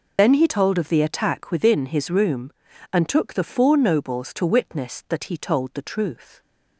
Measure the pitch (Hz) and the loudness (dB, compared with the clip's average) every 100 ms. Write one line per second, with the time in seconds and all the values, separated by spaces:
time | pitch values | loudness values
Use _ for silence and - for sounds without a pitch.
0 | _ - 214 277 320 214 190 180 156 160 | _ 2 4 6 4 2 2 0 0 0
1 | 151 - 139 135 - 160 220 185 131 156 | 0 -2 -4 -4 -4 2 2 2 0 -4
2 | 135 180 208 127 127 _ _ - - 180 | -2 0 0 -2 -8 _ _ -20 -4 -2
3 | 165 302 - - - - 262 294 233 156 | 0 0 -2 -6 -4 0 2 4 2 0
4 | 135 123 123 - 170 233 - 156 123 - | -2 -8 -8 -4 0 0 -2 -8 -8 -12
5 | _ 160 - 175 - 147 131 - - 214 | _ -8 -6 -10 -2 -2 -2 -10 -8 -6
6 | 202 117 - - _ _ _ | -6 -6 -18 -20 _ _ _